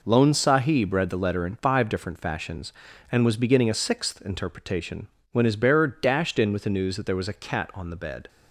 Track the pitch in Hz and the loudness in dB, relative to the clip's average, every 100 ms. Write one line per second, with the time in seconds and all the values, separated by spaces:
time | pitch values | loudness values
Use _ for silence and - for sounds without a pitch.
0 | - 117 143 147 - 135 127 147 98 95 | 4 6 6 4 2 2 2 0 2 0
1 | 92 92 92 87 87 110 135 131 110 101 | 0 0 -2 0 -4 -2 0 2 0 -2
2 | 95 80 85 78 - 82 - - - - | -6 -8 -6 -6 -8 -10 -12 -16 -20 -20
3 | - 123 117 110 123 131 117 107 - 240 | -4 2 2 2 2 4 4 0 -4 -4
4 | - - 98 92 92 - - 92 - 85 | -4 -8 -8 -6 -6 -8 -6 -6 -6 -12
5 | - _ _ 120 117 107 120 156 156 - | -12 _ _ 0 2 2 2 4 2 0
6 | 127 139 165 - 107 101 107 98 95 92 | 0 0 0 0 0 0 -2 0 -2 -4
7 | 101 92 92 - - 120 - 98 87 85 | -4 -4 -4 -8 -6 -6 -6 -10 -10 -10
8 | 82 64 - _ _ | -10 -10 -16 _ _